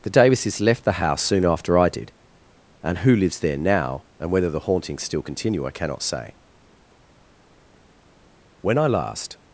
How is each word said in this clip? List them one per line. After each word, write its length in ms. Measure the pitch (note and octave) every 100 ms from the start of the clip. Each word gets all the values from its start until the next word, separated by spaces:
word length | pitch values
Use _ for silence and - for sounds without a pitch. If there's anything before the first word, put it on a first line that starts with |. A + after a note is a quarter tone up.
The 60 | -
Davises 500 | B2+ B2+ B2+ G#2+ -
left 240 | G#2 A#2
the 100 | -
house 280 | F2+ E2 C#2+
soon 240 | - G2
after 320 | F2+ E2 - F2
I 120 | F2
did, 220 | - A1+ _ _ _ _ _ _ _
and 180 | D#2+ F2
who 140 | A#2+
lives 260 | A#2 F#2 -
there 180 | E2+ C#2+
now, 480 | F2 G2 C2 C2+ _ _
and 140 | E2
whether 180 | F#2 F2
the 160 | D2+ -
hauntings 380 | F#2 - C#2
still 180 | - D#2
continue, 440 | C2+ C#2 A2+ F#2 C2+
I 60 |
cannot 300 | - D#2+ C2+
say. 340 | - C2 A1+ - _ _ _ _ _ _ _ _ _ _ _ _ _ _ _ _ _ _ _ _ _ _
When 160 | F#2 B2+
I 100 | D3+
last 520 | G#2 A1+ G#1+ - - _